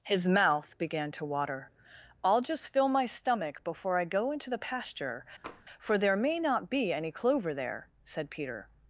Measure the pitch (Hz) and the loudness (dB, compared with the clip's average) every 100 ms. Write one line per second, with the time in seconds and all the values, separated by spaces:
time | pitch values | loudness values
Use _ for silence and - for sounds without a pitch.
0 | - 196 180 190 185 147 151 - 165 160 | 0 2 4 6 6 2 -2 -6 -4 -2
1 | 147 - 151 143 143 135 131 _ - - | -4 -6 -4 -2 -2 -6 -10 _ -20 -20
2 | - _ 185 226 254 320 - 269 269 269 | -20 _ 2 2 2 -4 0 2 4 2
3 | 247 - 262 233 156 - - 160 190 180 | 0 -2 0 0 -2 -6 -8 -4 0 0
4 | 175 190 247 294 254 240 - 254 - - | 2 0 0 -4 -6 -6 -4 -6 -8 -8
5 | 139 117 - - - - - - - 208 | -6 -8 -12 -16 -16 -16 -20 -14 0 2
6 | 196 196 269 330 320 233 190 269 208 151 | 4 4 2 0 0 0 0 0 0 0
7 | 160 - 240 285 175 139 123 107 - _ | -4 0 2 2 0 -4 -4 -6 -12 _
8 | - - 147 - 139 113 - _ | -8 -6 -6 -6 -8 -8 -12 _